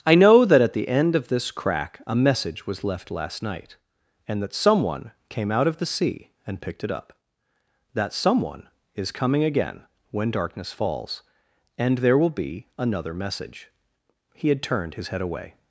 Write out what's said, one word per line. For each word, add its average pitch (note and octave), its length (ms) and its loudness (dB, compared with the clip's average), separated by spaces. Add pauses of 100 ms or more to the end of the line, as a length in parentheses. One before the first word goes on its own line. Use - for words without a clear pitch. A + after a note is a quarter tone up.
"I D#3+ 100 8
know G#3+ 300 10
that D#3 160 8
at A#2 120 2
the G#2 140 -2
end D#3 280 2
of C#3 120 -2
this - 240 -4
crack - 560 -6
a A2+ 80 -4
message B2 500 0
was F#2+ 180 -6
left F#2+ 280 -6
last E2 320 -8
night, G2+ 340 -10 (500)
and G#2 140 -4
that G2+ 120 -6
someone A2+ 580 0 (180)
came G#2+ 220 -4
out B2 160 2
of D#3 100 -2
the E3+ 80 -6
sea - 460 -4 (140)
and F#2+ 160 -10
picked - 220 -10
it - 80 -6
up. - 220 -10 (800)
That G#2 200 -4
someone A2 560 -2 (260)
is F#2+ 160 -6
coming C#3 320 0
again C#3 400 -2 (260)
when G#2+ 220 -2
darkness F2 420 -4
falls, D2+ 480 -6 (560)
and B2 220 0
there B2 180 4
will E3 140 2
be F2+ 360 -8 (100)
another G2 360 -4
message." F2 560 -10 (640)
He - 160 -2
had C#3 140 0
turned F2+ 320 -4
his F#2+ 140 -10
head F#2 120 -4
away. F2 320 -6 (160)